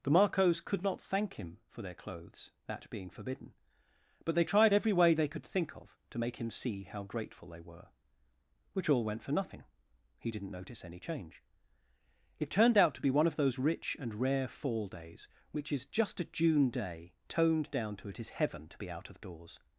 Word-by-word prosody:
The 140 - 0
Marcos 185 -1 +6
could 195 +2 -2
not 195 -1 0
thank 195 +1 -2
him 85 -4 -10
for 115 - -10
their 90 -2 -7
clothes, 85 -2 -11 0.2
that - - -8
being 95 -1 -8
forbidden; 130 0 -8 0.7
but 165 - +1
they 170 +1 +5
tried 210 +4 +6
every 210 +2 +4
way 175 -3 +7
they 155 -1 +2
could 155 +2 -9
think 175 -5 -2
of - - -18
to - - -10
make 120 +1 -2
him 115 - -3
see 110 -3 -3
how 100 +1 -8
grateful 110 -3 -7
they 85 0 -11
were. 85 +1 -16 0.8
Which 190 -4 -1
all 130 -5 +5
went 110 +1 -3
for - - -7
nothing: 195 +6 -2 0.6
he 115 - -3
didn't 100 -3 -6
notice 95 +5 -9
any 85 0 -11
change. 125 - -8 1.0
It 150 - -2
turned 225 +3 +7
out 165 -8 +6
to - - -10
be 135 - +3
one 150 +4 +5
of 160 - -1
those 135 -5 +2
rich 155 +5 0
and 120 -7 -5
rare 130 +3 +1
fall 115 -7 -3
days 85 -3 -13 0.2
which 150 +1 -4
is 140 -3 -1
just 220 +3 0
a 175 - -1
June 155 -6 +4
day 90 -8 -6
toned 160 -2 +3
down 110 -7 -2
to 100 - -10
it 100 - -8
is 115 - -6
heaven - - -2
to - - -17
be - - -7
out - - -8
of - - -17
doors. 85 -2 -12
135 Hz, 210 wpm, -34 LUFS, 100-165 Hz, 1.0 s, way